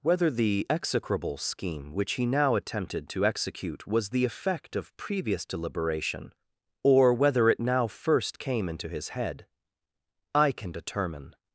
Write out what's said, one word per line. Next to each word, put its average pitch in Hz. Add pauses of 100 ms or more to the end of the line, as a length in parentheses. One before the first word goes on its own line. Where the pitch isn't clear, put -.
Whether 170
the 110
execrable 98
scheme 76
which 95
he 123
now 135
attempted 95
to 95
execute -
was 104
the 123
effect -
of 95
previous 127
deliberation, 82 (500)
or 131
whether 123
it 107
now 123
first -
came 110
into 80
his 80
head, 87 (880)
I 147
can 95
determine. 80 (180)